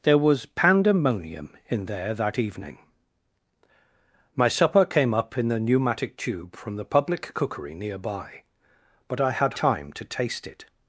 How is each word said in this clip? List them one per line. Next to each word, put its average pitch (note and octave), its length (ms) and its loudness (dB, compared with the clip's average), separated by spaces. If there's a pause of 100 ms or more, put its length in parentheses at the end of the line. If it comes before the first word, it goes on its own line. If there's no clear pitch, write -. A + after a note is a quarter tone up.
There D3 140 6
was D3 300 2
pandemonium C#3 1080 2 (140)
in G2+ 160 -2
there G2+ 300 -4
that G#2 240 -2
evening. F#2 400 -6 (1600)
My B2 120 4
supper F3 360 4
came C3+ 300 2
up A2 240 -2
in A#2+ 120 0
the A#2 100 0
pneumatic A#2+ 580 0
tube F2+ 380 -8
from G#2 200 -10
the G#2 100 -8
public C#3+ 500 0
cookery D2+ 400 -6
nearby, G2 680 -8 (680)
but C3 140 -4
I C3+ 80 2
had C#3 260 0
time D#2 400 -2
to - 120 -12
taste - 400 -8
it. - 200 -18 (240)